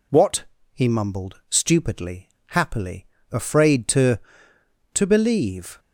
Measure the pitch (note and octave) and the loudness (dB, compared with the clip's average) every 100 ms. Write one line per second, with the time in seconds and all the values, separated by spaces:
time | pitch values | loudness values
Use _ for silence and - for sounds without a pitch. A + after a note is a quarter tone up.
0 | _ D3 G3 - - _ _ - B2+ A2+ | _ 2 2 0 -10 _ _ -2 0 0
1 | G2+ F#2+ F#2 - _ - - E3 - - | -4 -8 -12 -16 _ -4 2 0 0 -8
2 | F2+ F2+ _ _ _ F3 D#3+ A#2 F#2 F2+ | -10 -12 _ _ _ -4 -2 -4 -6 -10
3 | _ _ _ A#2 - D3 D#3 C3+ G#2+ C#3 | _ _ _ -8 0 2 4 2 0 2
4 | C3 A2+ - _ _ _ _ _ _ - | 2 0 -6 _ _ _ _ _ _ -4
5 | F#3+ G#3+ A3 A3+ A2 F#2 E2+ - _ | 2 2 2 -2 -2 -6 -14 -20 _